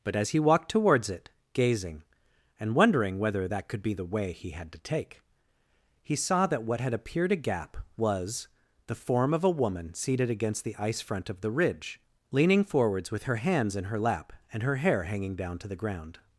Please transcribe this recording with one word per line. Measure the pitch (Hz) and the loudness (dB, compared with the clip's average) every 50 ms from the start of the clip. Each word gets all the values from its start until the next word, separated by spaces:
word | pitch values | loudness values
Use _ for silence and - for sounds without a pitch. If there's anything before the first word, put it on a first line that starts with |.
| _ | _
But | 104 98 | -2 0
as | 107 107 - | 0 0 2
he | - 156 | 2 4
walked | 151 151 160 170 - - | 6 6 4 4 2 0
towards | - 220 214 196 151 123 107 - | 0 4 6 6 6 6 4 -2
it, | 92 85 _ - _ _ _ _ _ | -8 -8 _ -20 _ _ _ _ _
gazing, | - 123 123 120 107 92 85 78 76 - _ _ _ _ _ _ _ _ _ _ _ | 2 4 4 2 0 -2 -8 -10 -12 -16 _ _ _ _ _ _ _ _ _ _ _
and | 104 110 113 | -4 0 4
wondering | 151 208 233 185 127 104 95 92 95 | 6 6 6 6 4 2 0 0 0
whether | 107 110 101 98 92 | 0 0 0 0 -2
that | 90 104 98 - | -2 -2 -4 -4
could | - - 107 | -6 -8 -4
be | 92 110 104 | -2 -4 -4
the | 92 92 | -4 -4
way | 85 98 107 101 92 | -4 -2 -2 -2 -2
he | 82 - - 90 | -6 -8 -10 -10
had | 73 87 85 78 | -10 -10 -12 -12
to | - | -14
take, | 82 _ - 156 156 - _ - - _ _ _ _ _ _ _ _ _ _ _ _ _ _ _ _ | -16 _ -4 -4 -4 -4 _ -16 -20 _ _ _ _ _ _ _ _ _ _ _ _ _ _ _ _
he | _ - 147 | _ -4 -4
saw | 139 - - 185 180 190 | -2 0 0 2 2 4
that | 170 151 120 113 | 2 2 -2 0
what | 110 120 113 | -2 -2 -2
had | 123 131 117 | 0 -2 -2
appeared | 110 - - - 170 175 185 | -4 -6 -4 -2 -2 0 0
a | 208 | 0
gap | 165 131 113 98 85 - - - - - - _ | 0 0 -2 -2 -2 -4 -8 -10 -12 -12 -12 _
was | - 113 107 101 92 90 98 120 - - _ _ _ _ _ _ _ _ | 0 0 2 2 0 -2 -4 -6 -8 -10 _ _ _ _ _ _ _ _
the | - 117 | -10 -10
form | - - - 127 123 127 139 160 | -8 -2 0 2 2 4 2 2
of | 160 180 | 2 2
a | 190 | 2
woman | 175 151 127 104 92 87 82 82 85 | 2 2 0 0 0 -4 -8 -10 -10
seated | - - - 131 123 127 117 | -6 -2 -2 0 0 0 -2
against | 117 101 113 107 107 - - | 0 0 -2 -2 -2 -4 -6
the | 113 107 | -8 -6
ice | - 104 110 110 - | -2 -2 -2 -2 -4
front | - - 110 95 - - | -4 -4 -6 -6 -4 -8
of | 98 92 | -8 -6
the | 98 107 | -4 -4
ridge, | 113 151 175 135 85 78 - - - _ _ _ _ _ _ _ | 0 2 0 0 0 -4 -12 -14 -14 _ _ _ _ _ _ _
leaning | - 135 156 180 196 202 202 | 2 4 4 6 6 4 4
forwards | - - 139 120 107 98 95 87 - | 2 2 4 4 4 2 -2 -4 -4
with | 110 104 - | -6 -6 -2
her | 131 120 | -2 -4
hands | 110 113 185 185 151 113 104 98 | -2 0 0 2 2 2 0 -2
in | 101 95 | -4 -4
her | 98 113 104 | -4 -4 0
lap, | 107 117 101 78 73 - - - _ _ | 0 0 0 -2 -6 -14 -20 -20 _ _
and | - 110 110 | -6 -4 -2
her | 135 139 | -2 -2
hair | 131 151 190 147 101 80 | 2 2 2 2 2 -2
hanging | 90 107 101 98 95 95 | -4 -4 -4 -4 -4 -4
down | 87 92 87 90 | -4 -6 -6 -6
to | 87 - | -8 -8
the | 101 98 | -10 -8
ground. | 85 110 107 98 85 80 80 82 - _ _ _ | -4 -4 -4 -4 -6 -10 -14 -16 -20 _ _ _